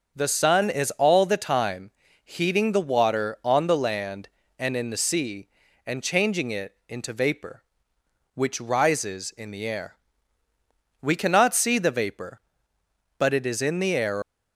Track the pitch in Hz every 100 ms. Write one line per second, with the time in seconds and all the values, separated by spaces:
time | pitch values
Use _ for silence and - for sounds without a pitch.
0 | _ 135 143 - 156 180 208 143 143 -
1 | 143 180 185 202 - 131 110 92 98 _
2 | _ _ _ - 175 185 220 202 151 120
3 | 113 110 107 110 123 135 170 160 123 104
4 | 98 98 98 _ _ - 131 127 120 107
5 | - 170 127 101 - _ _ _ - 131
6 | - 175 214 180 123 104 95 _ _ 120
7 | 123 113 135 143 - - _ _ _ _
8 | _ _ _ - 131 - 117 123 156 156
9 | 107 95 95 - 107 101 110 107 87 _
10 | _ _ _ _ _ _ _ _ _ _
11 | 131 175 185 185 240 - 233 240 170 120
12 | 101 - 90 - _ _ _ _ _ _
13 | _ _ 139 135 127 117 135 175 190 160
14 | 107 101 104 _ _